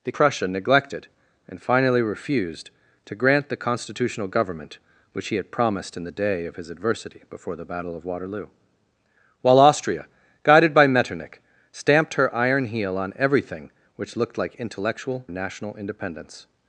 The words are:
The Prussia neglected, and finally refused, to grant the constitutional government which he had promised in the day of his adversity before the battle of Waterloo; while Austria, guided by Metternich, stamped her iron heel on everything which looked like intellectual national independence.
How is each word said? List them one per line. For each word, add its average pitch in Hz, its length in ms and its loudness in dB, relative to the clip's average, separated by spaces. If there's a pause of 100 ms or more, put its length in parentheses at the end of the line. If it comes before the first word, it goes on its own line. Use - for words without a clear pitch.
The 127 100 -6
Prussia 143 340 2
neglected, 98 600 0 (420)
and 92 120 -16
finally 123 420 2
refused, 101 680 -4 (380)
to 107 80 -10
grant 135 340 2
the 117 80 -6
constitutional 117 720 -4
government 92 500 -4 (360)
which - 160 -6
he 110 80 -2
had 90 140 -6
promised 104 460 -2
in 90 60 -8
the 85 80 -10
day 98 340 -4
of 80 120 -10
his 82 120 -12
adversity 92 640 -6
before 85 240 -10
the 80 100 -12
battle 87 320 -8
of 80 80 -14
Waterloo; 90 440 -8 (920)
while 127 160 6
Austria, 135 480 6 (380)
guided 156 320 8
by 147 100 8
Metternich, 123 560 0 (320)
stamped 151 400 2
her 135 220 0
iron 127 320 0
heel 101 320 -4
on 95 180 -6
everything 123 540 -2 (240)
which - 220 -8
looked 113 200 -4
like 92 200 -4
intellectual 120 720 -6
national 92 460 -10
independence. 98 720 -12 (220)